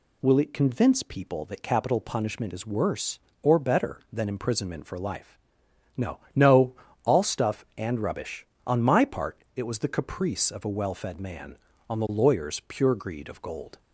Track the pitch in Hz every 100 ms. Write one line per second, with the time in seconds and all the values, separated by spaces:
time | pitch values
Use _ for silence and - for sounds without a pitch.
0 | _ _ 127 131 147 - 139 117 262 262
1 | - 95 90 78 78 98 - 110 113 117
2 | - 113 107 - 110 90 110 104 185 143
3 | - - _ _ 147 165 127 143 - -
4 | _ 107 104 101 - 117 95 80 - 90
5 | 101 92 - _ _ _ _ _ _ -
6 | 104 - _ - 139 131 127 - - _
7 | - 151 208 - 113 - - - 110 120
8 | 101 76 - - _ _ - 123 117 180
9 | 277 - 76 - _ - 120 107 139 -
10 | 139 - 185 98 - 101 110 101 98 90
11 | 98 90 98 80 71 64 _ _ _ 113
12 | 107 104 131 107 76 - _ - 135 113
13 | 98 78 71 - 90 80 - - _